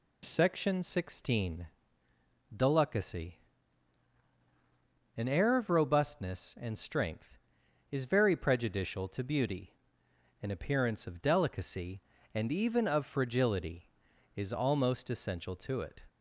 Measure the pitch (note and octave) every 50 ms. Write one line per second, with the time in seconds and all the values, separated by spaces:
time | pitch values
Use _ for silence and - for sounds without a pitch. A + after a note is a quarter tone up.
0 | _ _ _ _ - - - - E3 F#3 - - - G3+ F#3+ F#3 F3 - - F3+
1 | E3+ - - - - - B2 A2 F#2+ F2 D#2+ E2+ F2 D#2 _ _ _ _ _ _
2 | _ _ _ _ _ _ _ _ _ _ G#2+ G2+ C3 C3+ D3+ D#3+ D3 - - G#2+
3 | - - - F2+ E2 E2+ - _ _ _ _ _ _ _ _ _ _ _ _ _
4 | _ _ _ _ _ _ _ _ _ _ _ _ _ _ _ _ _ _ _ _
5 | _ _ _ A#2 A#2 B2+ C3+ D#3+ G3+ A#3 B3+ B3+ G#3+ - F3 E3 D#3 C3 D3 D3
6 | D3 - - - G2+ F#2 F#2 - - - - - - A#2+ A2 - - - - D#3
7 | A2 E2 D#2 - - - - - _ _ _ _ _ _ _ _ _ _ - C3+
8 | C3 B2 F#3+ G3+ G#3+ G#3 E3+ - - D3 C3 A#2+ A#2 G#2+ F2+ G2 F#2 - - F#2+
9 | F#2+ F#2+ - - B2 C3 D3+ C#3+ B2 G#2 F#2+ F2+ F2 - _ _ _ _ _ _
10 | _ _ _ _ _ _ _ _ - G2+ G2+ F#2 - - C#3+ C3+ B2+ A#2 A2 -
11 | - F#2+ F2 F2 - C#3 D#3+ F#3+ F3 - - - D#2+ - - F#2+ F2 F2+ F#2+ G2+
12 | _ _ _ _ _ _ - A2 G#2+ A2+ D3 F#3+ A3 A#3+ A3+ A#3+ A3+ F3+ D3 D3+
13 | C3+ - - C#3+ B2+ A#2+ A#2 B2+ C3 A#2+ G2+ F2+ D#2+ E2 E2+ E2+ - _ _ _
14 | _ _ _ _ _ _ _ G2+ G2+ F#2+ A2 E2+ B2 C3+ D3 D3 C3 B2+ B2+ -
15 | - - A#2+ - - - F#2 F2 - - F#2 - - - C3+ A#2 E2 - - -
16 | - - _ _